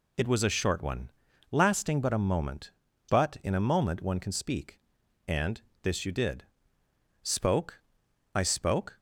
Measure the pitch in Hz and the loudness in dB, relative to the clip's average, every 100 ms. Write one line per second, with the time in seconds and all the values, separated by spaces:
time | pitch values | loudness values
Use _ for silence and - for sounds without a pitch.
0 | _ - 123 123 110 - 107 87 73 64 | _ -4 0 2 2 2 0 0 -2 -6
1 | 62 _ _ _ _ 139 190 202 - 147 | -10 _ _ _ _ 2 2 2 0 0
2 | 127 110 98 90 71 69 - _ _ _ | 0 0 2 0 -2 -8 -16 _ _ _
3 | _ 117 151 - 101 95 110 170 113 82 | _ 2 2 -2 -2 0 2 2 2 -2
4 | 95 90 98 - - 107 - _ _ _ | -2 -4 -4 -6 -4 -6 -6 _ _ _
5 | _ _ - 78 80 110 _ _ 95 90 | _ _ -4 -2 -2 -4 _ _ -4 -2
6 | 98 95 113 65 - _ _ _ _ _ | -4 -2 -2 -4 -14 _ _ _ _ _
7 | _ _ - - 92 120 165 - _ _ | _ _ -6 0 2 2 0 -18 _ _
8 | _ _ _ 101 92 - 87 135 - - | _ _ _ -2 0 0 2 0 -2 -18